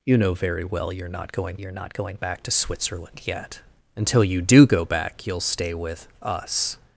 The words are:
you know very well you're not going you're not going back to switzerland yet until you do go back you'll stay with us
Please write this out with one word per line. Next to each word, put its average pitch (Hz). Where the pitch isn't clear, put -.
you 127
know 95
very 87
well 87
you're 90
not 90
going 90
you're 98
not 95
going 98
back 90
to -
switzerland -
yet -
until 110
you 92
do 123
go 87
back 87
you'll 90
stay 87
with 85
us -